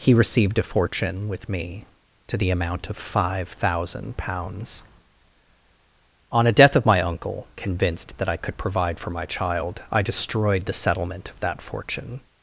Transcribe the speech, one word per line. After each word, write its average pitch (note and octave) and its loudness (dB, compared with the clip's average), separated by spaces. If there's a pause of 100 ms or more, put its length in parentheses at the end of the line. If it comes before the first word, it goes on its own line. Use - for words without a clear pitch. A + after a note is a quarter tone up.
"He B2+ 8
received A2 4
a G#2+ 2
fortune F#2 -2
with F#2+ -8
me F2+ -8 (420)
to A2+ -4
the F#2 2
amount F2 -2
of - -6
five F#2 -2
thousand G2 -2
pounds. F#2 -4 (1500)
On A#2+ 4
a A2+ 4
death C#3 8
of B2 4
my F#2+ 6
uncle, F2 -4
convinced F2+ -2
that F#2+ -2
I E2+ -2
could - -8
provide F2+ -2
for - -6
my E2+ -6
child, F2 -4
I G#2+ 2
destroyed G2+ 2
the - -4
settlement F2+ 0
of - -20
that F2 -4
fortune. - -8 (220)